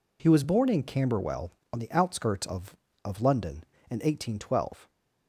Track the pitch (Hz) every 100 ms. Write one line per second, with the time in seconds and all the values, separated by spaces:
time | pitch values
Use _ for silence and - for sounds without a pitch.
0 | _ _ 165 156 147 202 262 185 - 135
1 | 131 110 69 65 82 _ _ 120 113 160
2 | 185 - 113 98 - 92 92 - _ _
3 | 101 95 123 135 87 73 - _ _ 117
4 | 151 151 - 104 - 123 67 - - _
5 | _ _